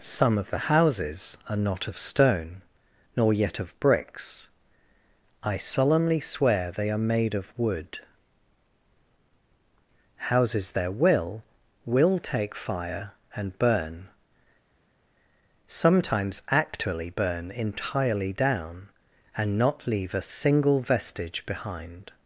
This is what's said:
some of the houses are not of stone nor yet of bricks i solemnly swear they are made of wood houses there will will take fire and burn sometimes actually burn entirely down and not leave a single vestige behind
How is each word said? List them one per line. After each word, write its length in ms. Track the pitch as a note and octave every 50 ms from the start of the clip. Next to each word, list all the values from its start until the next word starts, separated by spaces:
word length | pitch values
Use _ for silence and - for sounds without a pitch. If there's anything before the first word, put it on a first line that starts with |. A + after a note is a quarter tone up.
| -
some 360 | - - - D3 A#2+ A2 G#2
of 100 | F#2+ -
the 160 | - - -
houses 720 | - D3+ D#3 E3+ D#3 A#2+ G2 E2 D2+ D#2 F#2 - - - - _
are 140 | - G#2+ G#2
not 260 | G#2 G2+ F#2+ - -
of 80 | - F#2
stone 680 | - - - - - C#3 C3 G#2 E2+ D#2+ E2 F2+ F#2+ _ _ _ _ _ _ _ _ _ _ _
nor 160 | B2 A2+ A2 G#2+
yet 260 | G2+ G#2 F#2+ - -
of 200 | F#2+ - - _
bricks 720 | - C#3+ A#2+ D2+ - - - - - - - - - - _ _ _ _ _ _ _ _ _ _ _ _ _ _ _ _ _ _ -
i 140 | G#2+ G2+
solemnly 640 | F#2 - - - - C3 C#3 D#3 D#3+ E3 E3 E3 D#3
swear 520 | - - - - C#3+ B2 G#2+ F#2 F2+ F2+
they 180 | F2+ - G#2 G#2
are 80 | G#2+
made 380 | G#2+ A2 A2+ A2+ A#2 A2+ A2 G#2+
of 180 | G2+ F#2 - _
wood 440 | - A#2+ A2+ F#2+ D#2+ D#2 - - - - _ _ _ _ _ _ _ _ _ _ _ _ _ _ _ _ _ _ _ _ _ _ _ _ _ _ _ _ _ _ _ _ _ _ _ _ _ _ _ _ _ _
houses 560 | _ - - B2 B2+ B2+ A2 - G#2 F#2 -
there 180 | - G2 F2+ F2+
will 540 | G2 A2 D3+ F#3+ E3 G2+ E2 F2 G2+ A2+ - _ _ _ _ _ _ _ _
will 320 | A#2+ A#2 C3 D3+ F#3 F#3+
take 380 | F3 - - - A#2 G#2 G#2 -
fire 580 | - - - G2+ F2 F2 F2 F2 F2 G2 G2+ - _ _ _ -
and 200 | G#2+ G2+ F#2+ F2+ _
burn 480 | B2 A#2+ A#2 F#2+ D#2+ D#2+ E2 E2+ F#2+ - _ _ _ _ _ _ _ _ _ _ _ _ _ _ _ _ _ _ _ _ _ _ _ _ _ _ _ _ _ _ _ _
sometimes 760 | - - - E3 F#3 F#3 E3+ - - G#2 G2 G2 - - _ -
actually 600 | C3+ D3 D#3 - - - - G#2 E2+ E2 E2 F2
burn 420 | F2 - G#2 F2+ F2 E2+ E2+ F2
entirely 800 | G#2+ B2 A2+ G#2+ G2 - - - - C#3 C3+ B2 G#2+ G2+ G2 F#2+ F#2+
down 540 | - C3 C#3 C3 F#2 D#2+ D#2+ E2+ F#2 G2 - _ _ _ _ _ _ _ _ _
and 220 | - G#2+ G#2 G2+ G#2
not 260 | A#2 C3+ - - -
leave 300 | B2 A2 G2+ F#2 F2+ -
a 80 | F#2+ -
single 560 | - - - - D3 C#3+ D3 C#3 C#3+ C#3+ C3+
vestige 680 | B2+ - C3 A2+ - - - - F2 E2 - - -
behind 680 | - G2 - - G#2+ F2+ E2 E2 E2+ E2+ F2 - - - _ _